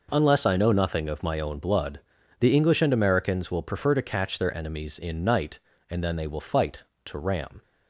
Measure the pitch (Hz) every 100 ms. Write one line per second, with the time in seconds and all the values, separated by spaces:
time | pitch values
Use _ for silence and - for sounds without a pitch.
0 | - 147 147 143 104 92 107 101 95 85
1 | 78 76 85 80 76 76 85 98 73 73
2 | _ _ _ _ 120 139 156 160 156 120
3 | 101 92 - 92 87 87 - - 143 139
4 | - 101 95 - 92 - 80 78 78 -
5 | 85 80 92 117 73 - _ _ _ 87
6 | 85 82 78 76 - 139 80 - _ _
7 | - 73 85 90 67 - _ _